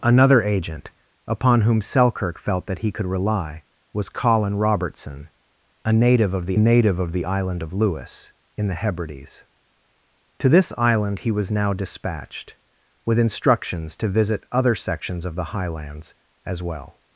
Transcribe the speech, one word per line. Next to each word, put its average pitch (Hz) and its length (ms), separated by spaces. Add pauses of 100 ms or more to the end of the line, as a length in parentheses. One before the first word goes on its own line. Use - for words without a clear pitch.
Another 127 380
agent 92 500 (360)
upon 120 340
whom 110 180
Selkirk 113 600
felt 95 260
that 92 140
he 107 120
could 98 140
rely 92 580 (300)
was 104 160
Colin 107 460
Robertson, 87 760 (560)
a 113 80
native 113 400
of 87 140
the 92 100
native 107 420
of 87 140
the 90 100
island 92 400
of 80 100
Lewis, 92 600 (240)
in 107 100
the 92 80
Hebrides. 80 720 (920)
To 135 100
this 180 280
island 107 420
he 117 120
was 101 180
now 104 240
dispatched, - 840 (480)
with 113 140
instructions 110 760
to 107 140
visit 104 420
other 123 240
sections 87 500
of 85 120
the 82 180
Highlands 78 580 (320)
as 87 160
well. 78 380 (180)